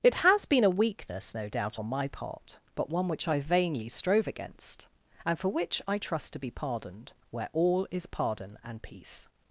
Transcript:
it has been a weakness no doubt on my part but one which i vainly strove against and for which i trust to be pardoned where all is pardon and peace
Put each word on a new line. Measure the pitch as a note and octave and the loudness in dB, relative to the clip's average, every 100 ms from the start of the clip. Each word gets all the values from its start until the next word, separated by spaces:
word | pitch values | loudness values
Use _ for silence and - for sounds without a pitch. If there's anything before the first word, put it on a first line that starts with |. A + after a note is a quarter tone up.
it | B3+ | 6
has | - F4 G4+ | 6 4 6
been | - C4+ | 4 6
a | G#3 | 6
weakness | F3+ A3+ - - F#2 - | 4 2 0 -10 2 2
no | A2+ G#2 | 2 -2
doubt | A#2+ G#2+ - | -2 -2 -4
on | A2 | -4
my | C3+ C#3 | -2 -4
part | - A2 - - - _ - | -4 -8 -8 -12 -18 _ -6
but | - | -2
one | E3+ F3+ | 0 0
which | - - | -2 0
i | C#3+ | 0
vainly | C#3+ F3+ F3+ C3+ A2+ | 4 2 4 -2 -2
strove | - F3+ G#3 F3 | -2 4 2 2
against | - F#2+ - - - - _ _ _ E3+ | -6 -10 -10 -8 -8 -10 _ _ _ -4
and | E3 | 0
for | F#3+ | 0
which | C#4 F4 - - | 0 -2 -4 -2
i | G#3 | -4
trust | - D#3+ - | -2 -4 -4
to | D3 | -6
be | B2+ | -8
pardoned | - C#3+ A#2 G2 F#2+ C3 - _ | -6 -4 -4 -6 -12 -16 -20 _
where | A#2+ G#2+ | -8 -4
all | D#3+ F3 F3+ F#3+ | 2 2 2 -2
is | F3+ | -6
pardon | - - B2 G#2+ G2 - | -6 -2 -2 -2 -8 -12
and | A#2 A2+ | -12 -10
peace | - F#2 - - - _ _ | -12 -14 -8 -8 -8 _ _